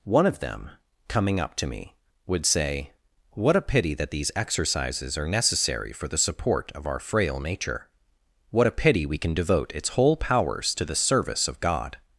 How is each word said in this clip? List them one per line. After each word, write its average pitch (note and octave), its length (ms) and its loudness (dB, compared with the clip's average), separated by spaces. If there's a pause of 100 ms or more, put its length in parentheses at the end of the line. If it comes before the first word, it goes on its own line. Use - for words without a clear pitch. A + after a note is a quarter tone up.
One B2+ 220 4
of F#3+ 140 2
them, G#1 320 -8 (360)
coming G2 320 2
up - 180 -4
to - 100 -2
me, A#1 280 -10 (320)
would F2+ 180 0
say, C#2+ 460 0 (400)
'What A#2+ 240 2
a G3 60 4
pity F#2 320 0
that C#2+ 180 -4
these D2 240 -2
exercises C2 840 -2
are D2+ 100 -2
necessary E2 680 0
for - 140 -8
the - 100 -4
support - 560 0
of D2 120 -12
our C#2 140 -2
frail D#2+ 400 0
nature! D2 480 -4 (640)
what A#2 180 4
a A2+ 60 4
pity G2 340 4
we D2 140 -2
can E2 160 0
devote E2 400 2
its - 140 -6
whole C#3+ 280 4
powers F#2+ 560 0
to F#2 120 -4
the D#2 100 -6
service - 520 0
of - 120 -8
God!' C#2+ 380 -2 (200)